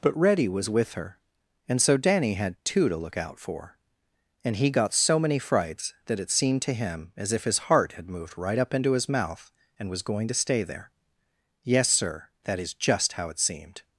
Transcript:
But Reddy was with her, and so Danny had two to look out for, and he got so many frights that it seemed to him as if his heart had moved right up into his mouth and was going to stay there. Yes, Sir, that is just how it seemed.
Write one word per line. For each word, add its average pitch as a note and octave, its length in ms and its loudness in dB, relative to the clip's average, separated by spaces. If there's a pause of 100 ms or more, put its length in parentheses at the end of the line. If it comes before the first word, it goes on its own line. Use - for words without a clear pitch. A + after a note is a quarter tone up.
But D3 160 2
Reddy F3 300 4
was F#2+ 220 -2
with A2+ 240 2
her, - 260 -10 (500)
and B2 120 2
so C#3+ 140 6
Danny C#3 380 2
had F#2 320 -4
two E3+ 240 2
to E2 80 -2
look D#2+ 200 -8
out D#2+ 220 -8
for, D#2 380 -10 (640)
and A#2 120 0
he C3+ 160 2
got A#2+ 220 2
so - 260 4
many D#3 180 2
frights F2 560 -2 (140)
that A2 120 -2
it F2+ 120 -6
seemed C3 320 2
to C#3 100 -2
him F2 420 -6
as G2+ 160 -4
if A2+ 120 -2
his A2 160 0 (100)
heart C#3 240 4
had F2 160 -12
moved F2 280 -10
right F#2+ 200 -2
up B2+ 160 0
into C3 200 2
his B2 140 0
mouth G#2+ 440 -4 (260)
and G2 120 -6
was F#2 120 -4
going A2 280 -4
to B2+ 40 -4
stay A#2+ 300 0
there. - 260 -10 (760)
Yes, B2 260 4
Sir, D#2+ 400 -2 (160)
that F#2+ 140 -2
is F2 140 -8
just - 400 0
how E2+ 160 -6
it - 80 -12
seemed. D#2 440 -6 (160)